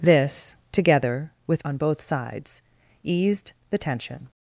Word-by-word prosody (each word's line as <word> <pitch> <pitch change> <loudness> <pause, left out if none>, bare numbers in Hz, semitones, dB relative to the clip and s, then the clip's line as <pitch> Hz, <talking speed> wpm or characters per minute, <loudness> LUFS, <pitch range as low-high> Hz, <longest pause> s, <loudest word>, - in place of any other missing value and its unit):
This, 145 -5 +5
together 150 -5 +3
with 165 -1 -1
on 145 -1 -5
both 150 +1 -1
sides, 140 -7 -3 0.4
eased 190 +4 0 0.2
the 205 - 0
tension. 125 - -5
155 Hz, 120 wpm, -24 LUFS, 140-175 Hz, 0.4 s, This